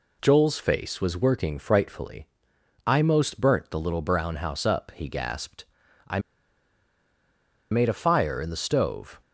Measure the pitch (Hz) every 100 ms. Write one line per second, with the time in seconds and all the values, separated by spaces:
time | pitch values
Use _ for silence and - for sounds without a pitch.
0 | _ _ - 147 151 - - - - -
1 | 92 90 127 123 82 73 - 104 95 -
2 | - - - _ _ _ _ _ - 139
3 | 156 151 143 - 135 110 - 80 85 85
4 | 78 87 82 78 80 76 110 92 - -
5 | 73 67 62 58 - - - _ _ _
6 | _ 95 - _ _ _ _ _ _ _
7 | _ _ _ _ _ _ _ 113 117 101
8 | 170 170 80 65 80 80 - 143 80 50
9 | - - _